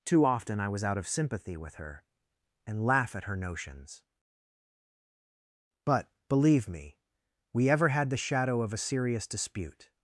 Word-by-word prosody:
Too 160 -3 +6
often 115 -6 +1
I 100 - -1
was 100 +1 -4
out 100 0 0
of 95 - -6
sympathy 110 - -3
with 80 -1 -13
her, 75 -3 -13 0.6
and 110 +1 -4
laugh 130 -2 +3
at 100 - -8
her 100 -1 -6
notions. 80 -6 -10 1.8
But, - - +1 0.2
believe 140 -3 +5
me, 75 -4 -13 0.5
we 125 +3 +3
ever 155 +3 +6
had 145 -1 +1
the 135 - -1
shadow 130 -3 0
of 110 -2 -4
a 110 - -5
serious 120 -6 -1
dispute. - - -7
110 Hz, 155 wpm, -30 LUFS, 95-135 Hz, 1.8 s, Too